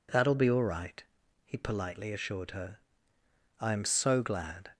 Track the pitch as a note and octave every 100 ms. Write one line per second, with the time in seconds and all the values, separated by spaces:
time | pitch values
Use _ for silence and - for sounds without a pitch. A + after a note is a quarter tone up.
0 | - B2+ C3+ C#3 B2+ B2 A2+ E2 F2 -
1 | - _ _ _ _ - - G#2 F2+ F2+
2 | G#2+ G#2 - G2 F2+ G2 F#2 G2+ _ _
3 | _ _ _ _ _ _ A2+ G#2 G2 -
4 | C3+ B2+ A#2 G2 E2 E2+ -